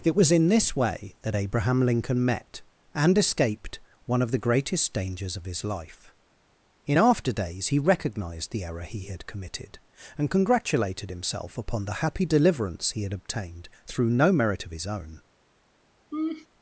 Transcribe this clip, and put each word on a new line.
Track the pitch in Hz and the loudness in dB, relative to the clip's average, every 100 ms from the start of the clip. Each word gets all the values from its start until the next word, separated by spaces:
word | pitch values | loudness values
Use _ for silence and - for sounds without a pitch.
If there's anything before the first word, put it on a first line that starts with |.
It | 165 | 2
was | 156 151 | 4 6
in | 170 165 | 6 6
this | 220 - | 4 2
way | - 113 87 101 - | 0 0 -2 -10 -6
that | 110 | -2
Abraham | 104 98 117 107 127 | -2 0 0 2 2
Lincoln | 127 120 - 123 | 4 2 0 0
met | 123 113 - - - _ _ | 0 -2 -6 -20 -20 _ _
and | 151 156 190 | 0 4 4
escaped | - - 123 104 - - - _ | 2 2 0 0 -10 -14 -20 _
one | - 123 | -2 0
of | 120 | 2
the | 123 | 0
greatest | 120 123 135 180 - | 2 2 2 -4 -2
dangers | - 92 92 95 | -4 -4 -4 -6
of | 87 | -6
his | 90 85 | -8 -6
life. | 107 95 80 - - _ _ _ _ _ _ _ | -4 -6 -8 -20 -20 _ _ _ _ _ _ _
In | - 147 | 0 4
after | 233 240 - | 4 4 0
days | 107 87 92 - | -2 -4 -6 -2
he | 143 | 2
recognized | 147 180 143 104 87 85 - | 4 2 0 -4 -6 -8 -6
the | 107 | -6
error | 85 82 | -6 -8
he | 87 104 95 | -8 -10 -8
had | 95 | -10
committed, | - 101 92 - - - _ _ - | -10 -10 -10 -12 -14 -20 _ _ -16
and | - 147 | -4 0
congratulated | 190 190 240 - 135 98 92 95 | 2 4 2 2 0 0 -4 -10
himself | 90 90 90 85 - | -8 -6 -8 -8 -6
upon | - 113 | -4 -2
the | 101 - | -4 -2
happy | 160 - 175 | -4 -2 2
deliverance | 151 160 131 98 80 - | 6 6 4 -4 -4 -6
he | 107 | -4
had | 98 | -6
obtained | 95 - 120 87 85 - - - | -6 -6 -8 -8 -14 -18 -20 -8
through | - 117 | 0 2
no | 120 165 | 4 4
merit | 175 113 95 | 4 2 0
of | 85 | -6
his | 82 | -8
own. | 92 104 78 78 _ _ _ _ _ _ _ _ _ 302 311 311 - _ | -8 -8 -10 -16 _ _ _ _ _ _ _ _ _ -6 -4 -6 -14 _